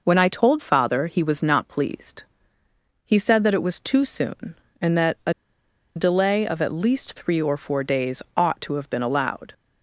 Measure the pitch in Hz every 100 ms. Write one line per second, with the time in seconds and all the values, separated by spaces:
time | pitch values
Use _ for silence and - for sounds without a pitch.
0 | - 180 185 - 233 302 - 143 120 123
1 | 165 - 156 147 156 143 - - 139 -
2 | - - - _ _ _ _ _ _ _
3 | _ 208 - 220 214 196 180 - - 269
4 | 277 - 135 - 170 - _ _ 170 170
5 | 165 - - - _ _ _ _ _ 165
6 | 180 180 196 202 214 160 156 160 220 262
7 | - - - 165 151 143 - 139 135 135
8 | 127 127 - - 175 - - 147 139 123
9 | 123 143 135 - - - _ _